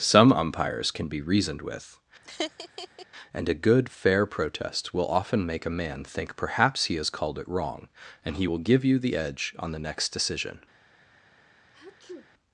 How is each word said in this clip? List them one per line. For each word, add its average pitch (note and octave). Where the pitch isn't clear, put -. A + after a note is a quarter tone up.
Some A#2
umpires D2+
can -
be D2
reasoned D#2
with, -
and E2+
a D#2
good B2
fair G2
protest -
will F2
often F#2+
make E2
a E2+
man D2+
think -
perhaps -
he -
has D#2
called D2+
it -
wrong, D#2
and -
he F#2+
will E2
give A#2+
you C3
the B2
edge D2
on E2
the D#2
next D2+
decision. -